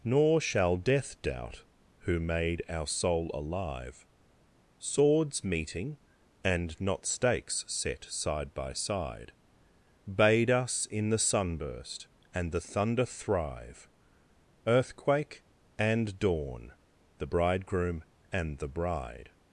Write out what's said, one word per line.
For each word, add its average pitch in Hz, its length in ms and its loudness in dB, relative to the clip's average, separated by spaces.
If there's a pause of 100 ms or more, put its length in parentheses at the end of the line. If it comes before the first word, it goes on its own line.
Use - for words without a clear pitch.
Nor 151 380 4
shall 90 360 2
death 131 440 -2
doubt 62 440 -6 (340)
Who 87 200 0
made 82 480 0
our 80 200 -4
soul 82 460 0
alive 73 760 -8 (720)
Swords 147 640 2
meeting 92 560 -4 (440)
and 87 380 0
not 95 240 -2
stakes - 640 0
set - 380 -6
side 73 480 -4
by 65 200 -6
side, 64 600 -6 (760)
Bade 110 380 6
us 127 380 2
in 107 220 0
the 110 100 4
sunburst 78 880 -2 (260)
and 87 180 -2
the 85 100 0
thunder 117 440 0
thrive 65 800 -4 (800)
Earthquake 135 760 2 (340)
and 110 400 2
Dawn; 69 560 0 (460)
the 76 80 -4
bridegroom 87 800 0 (260)
and 78 280 -2
the 73 100 -6
bride. 67 640 -4 (220)